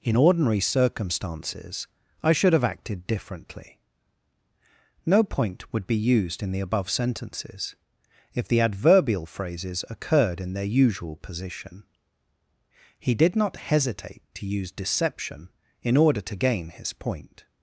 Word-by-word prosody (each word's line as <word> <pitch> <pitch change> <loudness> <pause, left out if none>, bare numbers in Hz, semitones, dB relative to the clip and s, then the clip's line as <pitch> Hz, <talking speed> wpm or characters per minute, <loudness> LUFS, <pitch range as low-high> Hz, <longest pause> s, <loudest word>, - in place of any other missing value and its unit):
In 115 -1 +1
ordinary 140 - +5
circumstances 100 -9 -1 0.4
I 160 - +6
should 180 +2 +4
have 150 -6 +5
acted 100 -6 -5
differently. 100 -6 -8 1.3
No 200 +6 +6
point 105 - -4
would 110 -5 -3
be 115 - +1
used 110 -6 +1
in 95 - -3
the 95 +1 -3
above 95 0 -2
sentences, 125 +1 -3 0.6
if 120 - -3
the 115 -1 +3
adverbial 115 - +4
phrases 90 +1 -5
occurred 115 - +1
in 90 0 -6
their 100 +1 -4
usual 100 - +1
position. 90 +3 -10 1.1
He 125 - 0
did 165 +9 +4
not 210 -3 0
hesitate 130 -11 -1
to - - -9
use 100 -2 -4
deception 90 -3 -1 0.3
in 120 +2 +2
order 150 -8 +5
to 95 +2 -8
gain 100 -7 0
his - - -6
point. - - -9
105 Hz, 135 wpm, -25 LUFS, 95-125 Hz, 1.3 s, I